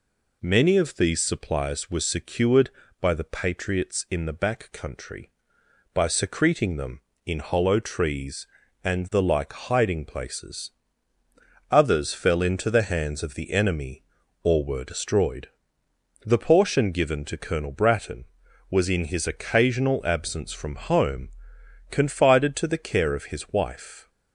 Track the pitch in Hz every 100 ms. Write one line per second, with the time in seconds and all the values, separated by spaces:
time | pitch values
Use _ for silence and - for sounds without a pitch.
0 | _ _ _ _ 87 101 160 190 160 -
1 | 85 82 - 85 - 76 71 71 - 85
2 | - 87 - - 117 131 135 - _ _
3 | 90 80 80 - 92 85 - 95 - -
4 | - 87 80 78 101 113 - - 76 -
5 | - 50 - _ _ _ _ _ _ -
6 | 85 - 98 - 160 170 98 76 65 64
7 | _ _ - 78 - 90 92 107 - -
8 | 82 69 69 - - _ _ _ 95 92
9 | 90 101 92 73 71 - - 123 110 82
10 | 69 - 64 - - - - _ _ _
11 | _ _ _ _ _ _ _ 139 143 80
12 | 71 - 95 87 90 92 110 113 101 87
13 | 76 73 78 - 76 92 107 80 65 65
14 | _ _ _ _ 85 82 71 65 64 -
15 | - 104 82 65 - _ _ _ _ _
16 | _ _ 107 117 - 165 202 - 104 85
17 | 78 76 71 78 - 80 73 69 107 107
18 | - 58 60 _ _ _ _ 95 90 87
19 | 80 85 - - - 113 127 120 135 135
20 | - - - 82 - - 76 71 - 82
21 | 78 65 64 - - - - - - -
22 | 143 - 139 131 143 139 156 160 - 101
23 | 78 71 - - - 104 69 64 - -
24 | _ _ _